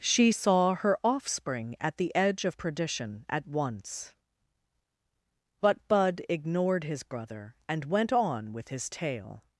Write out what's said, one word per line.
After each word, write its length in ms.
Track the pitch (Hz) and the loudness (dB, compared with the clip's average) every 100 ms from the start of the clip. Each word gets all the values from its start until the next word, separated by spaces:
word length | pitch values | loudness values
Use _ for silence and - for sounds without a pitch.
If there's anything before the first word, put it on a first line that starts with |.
She 280 | - - 233 | 2 4 6
saw 460 | 214 208 185 180 | 4 4 4 4
her 220 | 185 208 190 | 2 0 2
offspring 720 | 226 269 - - - 123 117 - | 2 0 -4 -8 -6 -6 -6 -4
at 160 | 156 - | -6 -2
the 180 | 175 | -2
edge 300 | 170 196 196 | 2 2 2
of 120 | 185 - | -4 -4
perdition 680 | 175 147 165 - 113 104 - | -6 -4 -4 -4 -6 -8 -6
at 160 | 151 143 | -6 -2
once. 680 | 147 139 104 - - - _ _ _ _ _ _ _ _ _ _ _ _ _ _ _ | -2 -2 -4 -10 -14 -14 _ _ _ _ _ _ _ _ _ _ _ _ _ _ _
But 160 | 202 - _ | 2 2 _
Bud 320 | 208 190 175 - | 4 4 0 -2
ignored 560 | 170 151 175 185 185 | -2 0 2 2 0
his 180 | 151 143 | -2 -6
brother 520 | - 123 113 107 104 _ - | -6 -10 -8 -10 -12 _ -6
and 200 | 160 143 | -4 0
went 260 | 202 226 | 0 2
on 400 | 247 202 117 107 | 2 2 -2 -4
with 160 | 113 - | -10 -8
his 220 | 135 - | -8 -8
tale. 520 | - 160 120 101 107 _ | -6 -4 -4 -8 -16 _